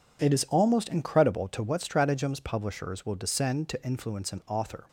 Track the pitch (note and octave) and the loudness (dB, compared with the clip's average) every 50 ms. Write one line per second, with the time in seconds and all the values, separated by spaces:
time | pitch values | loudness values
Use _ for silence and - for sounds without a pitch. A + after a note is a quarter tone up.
0 | _ _ _ - D3 C#3+ C#3+ C3 - - - D#3+ G3+ A#3 A#3 A3+ - - - E3+ | _ _ _ 0 2 4 4 2 0 0 2 4 4 4 4 2 0 0 -4 -4
1 | - - - D#3 D#3 B2 F2+ - F#2+ F#2+ - - A2 G#2+ D3+ F3+ - - - D#3 | -4 4 6 6 6 6 4 0 -4 -4 -4 -4 -2 -2 -2 -4 -4 0 2 2
2 | C#3+ C#3+ C#3+ C3+ C#3+ C#3 C3+ - _ - - A2 G#2 G#2 - - - G2 F#2 F#2+ | 4 4 2 0 -2 -4 -4 -6 _ -4 -4 -2 -2 -4 -6 -6 -8 -8 -8 -8
3 | - A2 G2+ F#2 - - - - C#3 C3 B2+ D3 D#3 - - - - B2+ B2+ A#2+ | -6 -6 -6 -4 -4 -4 -2 0 0 0 0 -2 -2 -4 -6 -6 -4 -4 -4 -4
4 | - A#2 G#2 G2+ F#2+ - - F#2 _ - G#2+ A2 A2+ - - - - _ | -4 -6 -6 -6 -6 -6 -8 -10 _ -4 -2 -2 -2 -4 -8 -16 -14 _